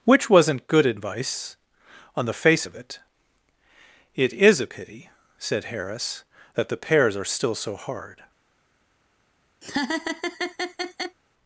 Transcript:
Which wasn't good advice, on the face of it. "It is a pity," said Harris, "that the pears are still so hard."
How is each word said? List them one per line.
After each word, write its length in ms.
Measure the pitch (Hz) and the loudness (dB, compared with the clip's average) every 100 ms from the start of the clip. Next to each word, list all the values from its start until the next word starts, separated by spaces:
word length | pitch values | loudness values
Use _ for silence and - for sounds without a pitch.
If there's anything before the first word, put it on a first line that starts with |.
Which 260 | - 262 - | 6 4 8
wasn't 380 | 185 160 131 - | 6 6 -2 2
good 180 | 156 | 4
advice, 720 | 131 104 104 101 - - - - _ _ _ - - | 4 0 -8 -8 -8 -8 -12 -18 _ _ _ -20 -10
on 100 | - | -6
the 80 | 120 | -4
face 320 | - 160 160 | 2 2 2
of 120 | 92 | -2
it. 260 | 87 - - _ _ _ _ _ _ _ _ - _ _ | -12 -18 -20 _ _ _ _ _ _ _ _ -20 _ _
"It 180 | - 127 | -2 -2
is 280 | 117 202 160 | 6 6 6
a 60 | |
pity," 440 | 107 - 92 110 - _ _ _ | -2 -8 -16 -16 -20 _ _ _
said 260 | - 117 | -4 -4
Harris, 580 | - 117 92 113 - - _ _ - | -4 -8 -8 -8 -10 -10 _ _ -8
"that 140 | - 110 | -4 -4
the 80 | 120 | -6
pears 380 | - 156 120 | 2 4 4
are 100 | 98 | 0
still 300 | 92 - 127 | -6 -4 -4
so 220 | 107 - 98 | -4 -8 -10
hard." 480 | - 117 98 - - _ _ _ _ _ _ _ _ _ _ _ _ _ - 285 269 320 330 320 349 - 349 - 359 - 359 - 359 _ _ _ | -10 -12 -14 -20 -20 _ _ _ _ _ _ _ _ _ _ _ _ _ -8 -6 -4 -4 -6 -6 -8 -6 -8 -6 -10 -8 -12 -10 -12 _ _ _